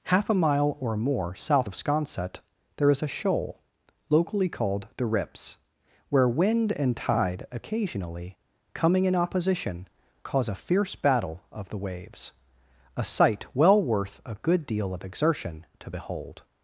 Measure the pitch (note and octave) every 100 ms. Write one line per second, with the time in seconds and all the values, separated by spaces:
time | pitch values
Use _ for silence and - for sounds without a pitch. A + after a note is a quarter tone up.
0 | - F#3+ - G3 D#3+ C#3+ D3 C#3+ B2 G#2+
1 | A#2+ B2 F2 G2+ - C#3 A#2+ - - D3+
2 | D3+ - F#2 - _ _ _ - C#3+ C#3
3 | D3 - G3+ C3 E2+ - _ _ _ _
4 | _ D#3 E3+ G#3 F#3+ - G#2+ G2 G#2 -
5 | A#2+ G#2+ D#2+ - - - _ _ _ _
6 | _ C#3 B2+ B2 G3 A#3 A3 - C3+ A#2
7 | - A2+ F#2+ F2+ - A#2+ - A3+ G3+ -
8 | F2 E2+ F2+ - _ _ _ - E3 F#3
9 | F#3+ F3+ F3 F#3 F3 F#3 - F2 F2+ _
10 | _ _ - C3+ A2 - - F#3 G3+ -
11 | C#3+ B2+ E2 E2 _ A2 F#2+ G#2 F#2+ F2+
12 | G2 - - _ _ _ _ _ _ -
13 | A2+ - D#3 G#2 - B2 E3 G#3 D3 G#2
14 | G2+ - - G#2 - F3+ D3 G#2+ G2 F2+
15 | F#2 - D#3+ D3+ F2 D#2 - _ - F2
16 | - E2+ C#2+ - _ _